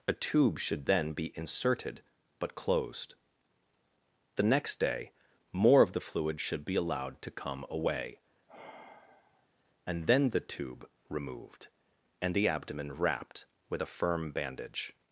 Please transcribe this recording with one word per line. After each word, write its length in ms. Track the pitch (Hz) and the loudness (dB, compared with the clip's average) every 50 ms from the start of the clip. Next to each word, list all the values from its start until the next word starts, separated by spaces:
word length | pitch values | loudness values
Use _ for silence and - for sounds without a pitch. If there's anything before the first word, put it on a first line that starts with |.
| _ | _
A 60 | - 95 | -2 -2
tube 440 | - - - - 151 143 113 80 | -2 -4 2 4 6 6 6 4
should 300 | - - - - 76 69 | 0 -2 -2 -2 -2 2
then 260 | - 98 90 78 78 78 | 2 2 4 2 0 -2
be 180 | - 80 78 - | -4 -4 -4 -4
inserted, 640 | - 82 - - - - 127 127 - - 65 57 - _ _ _ _ _ _ _ _ | -6 -6 -6 -6 -2 0 0 0 0 -2 -8 -10 -10 _ _ _ _ _ _ _ _
but 160 | 87 82 - | -6 -4 -4
closed. 600 | - - - 92 80 67 58 58 - - - - _ _ _ _ _ _ _ _ _ _ _ _ _ _ _ _ _ _ _ _ _ _ _ _ | -4 0 2 2 2 2 -2 -8 -12 -12 -14 -16 _ _ _ _ _ _ _ _ _ _ _ _ _ _ _ _ _ _ _ _ _ _ _ _
The 60 | - 104 | 0 2
next 360 | 107 127 147 143 - - - | 4 4 2 0 -4 -2 -2
day 320 | - 69 60 60 62 - _ _ _ _ _ _ _ _ | -2 -2 -2 -4 -8 -12 _ _ _ _ _ _ _ _
more 300 | - 92 104 117 139 135 | -2 4 6 8 8 8
of 120 | 113 90 92 | 8 6 4
the 80 | 90 | -6
fluid 380 | - - - 87 78 78 80 76 | -6 -2 -4 -2 -2 -2 -2 -2
should 240 | - - - 76 76 | -4 -4 -4 -4 -2
be 120 | 92 92 | 0 0
allowed 460 | 95 87 85 76 67 67 67 65 - - | 0 0 0 -2 -2 -4 -6 -10 -10 -14
to 80 | - | -12
come 340 | - - - 71 67 67 69 - | -10 -8 -6 -6 -6 -6 -6 -6
away, 500 | - 80 80 80 76 65 62 60 60 _ _ _ _ _ _ _ - - - - - - - - - - - - - _ _ _ _ _ _ _ _ _ _ _ _ _ _ | -4 0 0 0 0 0 -4 -8 -10 _ _ _ _ _ _ _ -20 -18 -18 -18 -18 -18 -20 -20 -20 -20 -20 -20 -20 _ _ _ _ _ _ _ _ _ _ _ _ _ _
and 200 | - 87 85 82 | -4 -4 -2 4
then 240 | 82 123 139 143 127 | 4 4 6 4 4
the 100 | - - | 2 0
tube 480 | - - - - 71 65 62 62 62 - _ _ _ _ | -2 -2 -6 -6 -6 -6 -6 -12 -16 -20 _ _ _ _
removed 580 | 76 76 71 67 62 60 57 - - - - - _ _ _ _ _ _ _ _ _ _ | -6 -6 -4 -6 -8 -10 -12 -16 -18 -20 -20 -20 _ _ _ _ _ _ _ _ _ _
and 120 | 90 90 90 | -2 0 2
the 140 | 101 104 92 | 2 2 2
abdomen 420 | 78 80 - - 73 73 71 71 | 0 -2 -4 -6 -6 -6 -6 -8
wrapped 520 | 69 76 85 85 69 60 - _ - - - _ _ _ _ _ | -2 0 2 2 2 0 -6 _ -14 -16 -16 _ _ _ _ _
with 140 | 87 78 | -4 -4
a 40 | 78 | -4
firm 460 | - - - 90 87 87 82 82 78 | -6 -2 -2 0 2 2 0 -2 -2
bandage. 640 | 71 73 71 67 65 64 60 58 - - - - - _ _ _ | -2 -4 -4 -4 -6 -8 -10 -8 -8 -10 -10 -10 -14 _ _ _